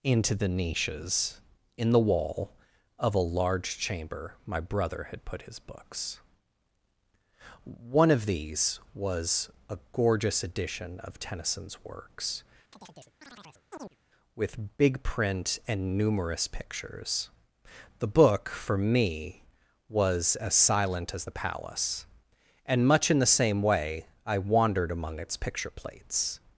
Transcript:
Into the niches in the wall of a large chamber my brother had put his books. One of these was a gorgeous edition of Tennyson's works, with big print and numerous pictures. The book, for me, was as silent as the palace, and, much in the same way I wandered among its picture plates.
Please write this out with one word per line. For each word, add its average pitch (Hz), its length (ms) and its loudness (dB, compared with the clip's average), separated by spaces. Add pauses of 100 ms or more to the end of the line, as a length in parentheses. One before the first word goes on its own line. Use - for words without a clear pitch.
Into 117 300 4
the 101 140 0
niches 87 920 -4 (360)
in 117 140 2
the 120 80 8
wall 90 540 0 (440)
of 110 160 0
a 92 160 2
large 90 480 -2
chamber 80 560 -8 (140)
my 90 120 -4
brother 85 520 -4
had - 140 -14
put - 180 -8
his - 160 -16
books. - 600 -12 (1400)
One 131 460 2
of 123 160 4
these 78 540 -2 (160)
was 92 560 -2 (180)
a 98 80 -6 (160)
gorgeous 113 500 2
edition 90 580 -8
of - 180 -14
Tennyson's - 680 -8
works, - 580 -10 (1900)
with 107 420 -6
big 139 280 4
print 98 540 0 (100)
and 95 280 0
numerous 101 520 0
pictures. - 800 -8 (720)
The 113 80 -2
book, 110 400 8
for - 280 -2
me, 98 680 0 (420)
was 92 500 2
as 107 160 -4
silent 95 640 2
as 87 120 -8
the - 80 -10
palace, - 720 -6 (580)
and, 127 240 4
much 151 220 4
in 156 80 6
the 127 80 4
same 104 360 4
way 80 440 0 (200)
I 107 120 0
wandered 98 520 2
among 80 300 -4
its - 160 -8
picture - 340 -6
plates. - 680 -8 (180)